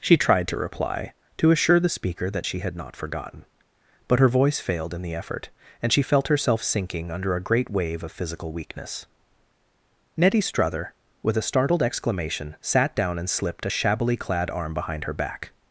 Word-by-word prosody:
She -, -, +8 dB
tried -, -, +4 dB
to -, -, -2 dB
reply, -, -, -4 dB, 0.2 s
to 160 Hz, -, +6 dB
assure 165 Hz, +2 st, +6 dB
the 175 Hz, 0 st, +2 dB
speaker 90 Hz, -, -2 dB
that 100 Hz, -, -3 dB
she 90 Hz, -, -3 dB
had 90 Hz, -3 st, -5 dB
not 85 Hz, -, -10 dB
forgotten; -, -, -8 dB, 0.6 s
but 125 Hz, +1 st, +4 dB
her 130 Hz, -, +8 dB
voice 135 Hz, +4 st, +3 dB
failed 85 Hz, -1 st, -3 dB
in 85 Hz, -, -6 dB
the 85 Hz, -2 st, -6 dB
effort, 85 Hz, -, -7 dB, 0.3 s
and 115 Hz, -, +1 dB
she 140 Hz, +1 st, +4 dB
felt 140 Hz, -1 st, +3 dB
herself 135 Hz, -6 st, +3 dB
sinking 90 Hz, -5 st, -1 dB
under 95 Hz, +2 st, -2 dB
a 90 Hz, -, -4 dB
great 115 Hz, +5 st, +1 dB
wave 85 Hz, -5 st, -2 dB
of 80 Hz, -, -11 dB
physical 85 Hz, -2 st, -6 dB
weakness. 80 Hz, -2 st, -8 dB, 1.1 s
Nettie 190 Hz, +6 st, +5 dB
Struther, -, -, -1 dB, 0.3 s
with 110 Hz, 0 st, 0 dB
a 110 Hz, -, +1 dB
startled 140 Hz, +6 st, +2 dB
exclamation, 85 Hz, -10 st, -2 dB
sat -, -, +3 dB
down 90 Hz, -1 st, -1 dB
and 90 Hz, +2 st, -4 dB
slipped -, -, -1 dB
a -, -, -1 dB
shabbily 120 Hz, +4 st, +1 dB
clad 90 Hz, -4 st, -2 dB
arm 80 Hz, -3 st, -5 dB
behind 75 Hz, -1 st, -4 dB
her -, -, -5 dB
back. -, -, -6 dB
95 Hz, 185 wpm, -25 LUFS, 85-130 Hz, 1.1 s, She